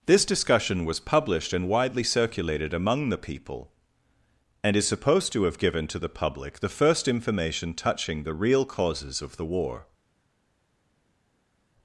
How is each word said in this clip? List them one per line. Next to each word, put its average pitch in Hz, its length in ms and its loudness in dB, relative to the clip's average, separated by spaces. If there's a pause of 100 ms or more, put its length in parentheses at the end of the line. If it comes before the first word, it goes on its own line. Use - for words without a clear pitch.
This 196 180 8
discussion 107 600 2
was 80 140 -2
published 98 540 0
and 90 140 0
widely 120 360 0
circulated 82 720 0
among 117 360 0
the 90 80 0
people; 65 540 -12 (920)
and 104 120 2
is 101 120 4
supposed 160 460 2
to 107 100 2
have 85 160 0
given 82 280 0
to 90 120 -8
the 82 100 -4
public 69 500 -6
the 101 100 -4
first - 380 2
information 98 680 -2
touching 80 500 -4
the 78 100 -4
real 123 320 2
causes 73 560 -4
of 71 160 -12
the 82 80 -6
war. 80 420 -4 (2000)